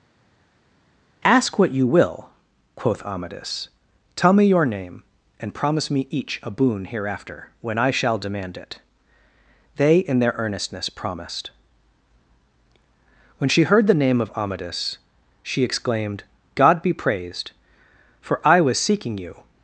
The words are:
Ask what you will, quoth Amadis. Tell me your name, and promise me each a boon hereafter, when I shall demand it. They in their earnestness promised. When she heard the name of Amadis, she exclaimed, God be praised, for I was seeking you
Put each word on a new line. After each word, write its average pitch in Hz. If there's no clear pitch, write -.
Ask 240
what 165
you 131
will, 123
quoth -
Amadis. -
Tell 180
me 208
your 180
name, 98
and 107
promise 147
me 135
each -
a 123
boon 104
hereafter, 101
when 110
I 127
shall 120
demand 98
it. -
They 156
in 139
their 117
earnestness 104
promised. -
When 135
she 165
heard 208
the 202
name 131
of 107
Amadis, 95
she -
exclaimed, 110
God 160
be 175
praised, 92
for -
I 170
was 127
seeking -
you 87